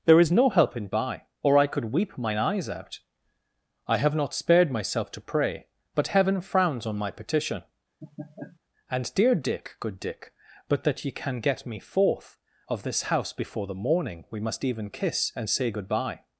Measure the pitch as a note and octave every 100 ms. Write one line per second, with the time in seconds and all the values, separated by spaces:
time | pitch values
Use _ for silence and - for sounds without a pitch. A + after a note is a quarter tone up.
0 | - D#3+ D#3+ F3+ C4 - A#2 A#2+ G2+ A2
1 | B2+ E2+ _ _ C#3 C#3+ C#3+ C#3+ A#2 C3+
2 | G#3 - A2+ G#2+ B2 G3+ A#2 F2+ - -
3 | _ _ _ _ _ _ _ _ - A2+
4 | D3 D3+ C#3 - - E3+ E3+ A#2 G2+ A#2+
5 | G#2 - - D#3 A#2+ E2 - _ _ -
6 | - G3 F#3 G3 F#3 F#3+ F3+ B2+ A2 G#2
7 | G#2 - - D#3 - G2 - _ _ _
8 | - - D3 - - _ _ _ _ C3
9 | B2 - A#3+ G3+ B2+ F#2 - - A2+ F#2+
10 | F#2+ - - _ _ - _ C#3+ D3+ C3+
11 | C#3 - C#3 B2+ C#3 C3 B2 G#2+ - G3
12 | G3 A2+ - _ _ _ _ A2 C3 -
13 | - D#3 A2+ - A#2 A2+ G2 F#2+ A2+ F3
14 | C3 E2+ - A2 A2+ - C3 A2+ G#2 -
15 | F#3 - - - A2 - B2 G#2+ G2 G#2+
16 | B2+ E2 _